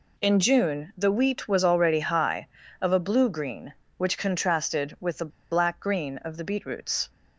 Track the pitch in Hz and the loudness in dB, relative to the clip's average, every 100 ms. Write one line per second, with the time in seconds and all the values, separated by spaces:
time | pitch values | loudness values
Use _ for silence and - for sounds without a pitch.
0 | _ _ 202 202 208 262 175 147 156 - | _ _ 2 4 4 4 4 -2 -8 -2
1 | 202 208 269 254 - 190 180 175 170 156 | 0 2 0 0 0 2 4 4 4 2
2 | 156 165 131 82 - _ - - 185 185 | 0 0 0 -2 -8 _ -20 -4 0 2
3 | 175 233 254 156 139 95 127 - _ _ | 2 2 2 0 -6 -8 -12 -18 _ _
4 | 180 - 196 180 190 165 - 151 143 - | -4 -2 -2 0 0 0 0 -4 -4 -4
5 | 175 160 160 _ _ 170 175 - 202 196 | -6 -4 -8 _ _ 0 0 -2 -4 -2
6 | 143 135 160 160 170 202 - 120 - - | -4 -8 -10 -8 -6 -6 -6 -10 -6 -6
7 | - _ _ | -6 _ _